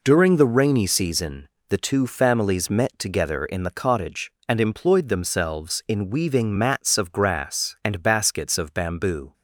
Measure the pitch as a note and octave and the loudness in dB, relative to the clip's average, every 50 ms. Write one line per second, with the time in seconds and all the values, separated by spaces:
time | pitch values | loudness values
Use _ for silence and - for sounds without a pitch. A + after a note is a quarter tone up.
0 | _ C3+ C#3+ E3 F#3 F#3 F#3 D3+ D3 A#2+ A#2 C3 C#3 D3 C#3 A#2+ G2+ F2+ - - | _ 6 6 6 6 6 6 6 4 4 6 2 2 4 2 2 2 0 0 0
1 | F#2+ E2+ D#2+ - F2 D2+ C#2 C#2 C#2 _ _ _ _ _ G2+ G2 - - C#3 C3+ | 0 -2 -2 -2 -4 -4 -8 -12 -16 _ _ _ _ _ -4 -2 -2 -2 0 0
2 | C3 A#2 - - C3 B2 A#2+ A#2 G#2 G2 F#2+ F#2 - - G2+ G#2+ B2+ - _ _ | 0 -2 0 2 2 2 4 2 2 0 0 0 -2 0 0 0 0 -2 _ _
3 | - G2+ E2+ F#2+ E2 D2 D#2 C#2 D2 - F#2 F#2 F2+ F2+ _ - - C3 B2 G#2+ | -10 -4 -2 -2 -2 0 -2 -4 -4 -6 -6 -4 -6 -6 _ -2 0 0 0 0
4 | F2 D#2+ - - - - _ _ _ - A#2+ A2 A2+ G#2+ G#2+ - - F3 F#3+ F#3+ | -2 -8 -10 -12 -12 -12 _ _ _ -4 0 0 0 0 -2 0 2 2 2 2
5 | D#3 A#2+ G#2 F2+ F2+ - - G2 F2 D#2+ D#2 D#2 D#2+ E2 - - _ - A2+ G2+ | 2 0 -2 -2 -2 -2 -2 -2 -2 -2 -4 -8 -8 -8 -8 -8 _ -4 -4 -4
6 | G2+ F#2 A2 D3+ E3+ E3 C3 B2+ A2+ G#2+ G2+ G2+ A2 C3 C3+ - _ - - - | -2 -4 -4 -4 -2 0 0 0 0 0 0 0 0 -2 -2 -2 _ -2 -2 -2
7 | G2 E2+ - G2+ G2+ G2 F2 D2+ C#2 - - - - - - _ _ G#2+ G2+ F2+ | -2 -4 0 0 2 2 0 -2 -4 -6 -6 -6 -6 -6 -8 _ _ -4 -4 0
8 | E2 A2 A2 A2 G#2 - - - D2 - - - E2 D2+ _ F#2 F2 E2+ E2+ E2+ | 2 2 2 2 0 -2 -2 -4 -6 -4 -4 -4 -4 -4 _ -4 -2 -2 -2 -2
9 | G#2 F#2+ E2+ D2 C#2 C#2+ _ _ | -2 -2 -2 -4 -8 -12 _ _